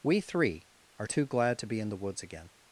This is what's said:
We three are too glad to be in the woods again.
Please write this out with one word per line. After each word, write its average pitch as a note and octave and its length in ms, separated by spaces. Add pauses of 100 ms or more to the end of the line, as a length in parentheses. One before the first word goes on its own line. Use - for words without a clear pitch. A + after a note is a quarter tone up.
We E3+ 160
three B2+ 480 (300)
are G#2+ 80
too C#3+ 240
glad A#2+ 320
to - 80
be A2 140
in G#2+ 100
the G2+ 60
woods G2 260
again. E2+ 300 (200)